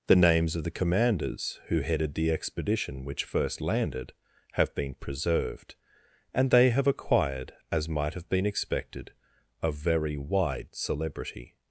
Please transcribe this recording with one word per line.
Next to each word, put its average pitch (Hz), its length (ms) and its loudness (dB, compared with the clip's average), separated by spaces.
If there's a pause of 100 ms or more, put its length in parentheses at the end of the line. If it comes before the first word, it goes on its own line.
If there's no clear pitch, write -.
The 95 80 8
names 82 400 4
of 80 80 -2
the 82 80 -2
commanders 87 960 0
who 82 140 2
headed 76 340 -2
the 80 160 2
expedition 76 720 -2
which 69 180 -6
first - 380 -2
landed 78 520 -2 (400)
have 80 220 0
been 69 200 -4
preserved, 69 800 -4 (580)
and 131 160 2
they 123 220 6
have 131 160 2
acquired, 69 680 0 (180)
as 80 160 0
might 76 280 -2
have 87 120 -8
been 95 180 0
expected, - 680 -4 (500)
a 82 100 2
very 78 460 0
wide 71 540 -2
celebrity. 71 840 -6 (140)